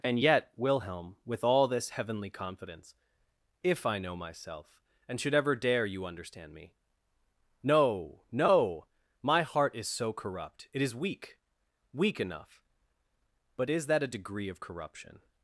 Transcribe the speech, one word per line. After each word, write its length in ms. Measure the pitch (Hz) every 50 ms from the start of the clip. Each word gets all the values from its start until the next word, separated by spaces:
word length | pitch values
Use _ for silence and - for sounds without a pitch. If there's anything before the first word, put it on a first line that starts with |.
| -
And 160 | 127 120
yet, 340 | 120 131 151 156 127 - _ _
Wilhelm, 600 | - 120 135 139 131 98 98 90 87 85 90 98 _ _
with 180 | 117 117 - -
all 240 | 120 127 139 139
this 220 | 123 127 120 - -
heavenly 400 | - - 113 110 110 104 101 98
confidence, 680 | - - 98 92 92 - 95 87 82 87 - - _ _ _ _ _ _ _ _ _ _ _ _ _ _ -
if 220 | 180 175 - -
I 140 | 117 107 98
know 160 | 92 90 87
myself, 680 | 87 85 82 85 - - 87 80 76 76 _ _ _ _ _ _ _ _
and 120 | - 127 127
should 140 | - 143 143
ever 220 | 147 139 143 135
dare 300 | 117 127 123 123 120 113
you 200 | 101 95 95 92
understand 480 | 90 87 85 82 - - 92 82 76 76
me. 200 | 78 78 87 _ _ _ _ _ _ _ _ _ _ _ _ _ _ _ _ _ _
No, 640 | - 131 151 156 143 127 107 92 82 71 - - _ _
no! 540 | 110 123 160 196 196 175 123 95 85 76 - _ _ _ _ _ _ _
my 200 | - 139 156 170
heart 340 | 160 - - 151 143 135 -
is 120 | 117 104
so 260 | - - - 120 110 107
corrupt, 560 | - - 104 92 90 78 76 _ - - _
it 100 | - 135
is 140 | 139 131 110
weak, 440 | 120 165 196 147 - - - - _ _ _ _ _ _ _ _ _ _ _
weak 280 | - 135 185 214 - -
enough 440 | 107 92 82 76 - _ - _ _ _ _ _ _ _ _ _ _ _ _ _ _ _ _ _ _ _ _ -
but 100 | 127 135
is 180 | 151 165 151
that 140 | 143 156 151
a 60 | 143
degree 400 | 131 120 107 90 95 98 104 101
of 140 | 95 90 -
corruption? 580 | - - 87 85 80 76 _ - - 85 82 - _ _ _ _